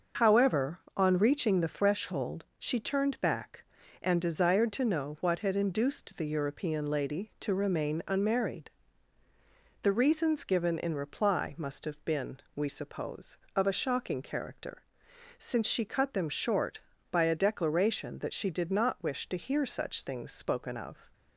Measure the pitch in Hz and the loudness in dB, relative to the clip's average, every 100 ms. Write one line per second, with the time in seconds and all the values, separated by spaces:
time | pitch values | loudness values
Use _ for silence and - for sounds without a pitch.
0 | _ - 220 220 254 156 135 170 - - | _ 2 6 6 6 2 0 -6 -8 0
1 | 185 185 220 285 226 185 165 - 202 202 | 2 4 4 4 2 2 0 2 2 2
2 | - 165 131 160 - _ - 240 - 277 | -2 -4 -4 -6 -12 _ -4 -4 -2 0
3 | 277 - 165 117 - - _ _ - - | 0 0 0 0 -6 -18 _ _ -20 -6
4 | 185 175 170 156 175 190 226 - 247 165 | 0 2 2 2 4 4 2 0 0 0
5 | 139 151 180 170 202 196 202 202 254 - | -2 -2 0 2 0 2 0 2 0 -2
6 | - - 151 151 147 - 175 156 147 147 | -12 -6 -2 0 -2 -2 -2 0 0 0
7 | 143 147 214 _ - 190 202 175 151 156 | 0 -4 -6 _ -2 0 2 2 0 -2
8 | - 190 208 240 196 120 - _ _ _ | 0 0 2 2 0 -4 -12 _ _ _
9 | _ _ _ _ _ _ _ _ 202 196 | _ _ _ _ _ _ _ _ 0 4
10 | 277 311 320 302 - 185 175 165 - 151 | 2 4 2 0 0 2 2 0 -2 -2
11 | 143 - 208 170 160 147 143 - 156 147 | -4 0 2 2 -2 -4 -6 -4 -8 -6
12 | - 151 123 127 _ - 147 - 147 - | -2 -2 -2 -8 _ -4 -4 -4 -10 -6
13 | 110 - - - _ - 196 185 269 247 | -8 -8 -14 -20 _ 0 0 0 -2 -2
14 | - 131 - 143 - - - - _ _ | -2 -4 -4 -6 -6 -10 -12 -12 _ _
15 | _ - - - - 240 214 - 208 - | _ -20 -20 -12 -2 0 0 -2 -2 -2
16 | 277 202 160 - - 196 98 - _ _ | 0 0 -2 -4 0 0 0 -6 _ _
17 | _ 175 165 165 202 - 160 160 208 - | _ 2 2 4 2 2 0 2 2 0
18 | 123 135 - - 196 170 170 196 240 - | -8 -6 -6 -2 -2 -2 -2 0 0 -2
19 | 160 131 - 180 - 285 269 - - - | -4 -4 -6 -6 -2 -2 0 -4 -4 -6
20 | - 127 123 - - 127 127 123 71 - | -6 -8 -8 -6 -2 -2 -2 -8 -8 -14
21 | - _ _ | -20 _ _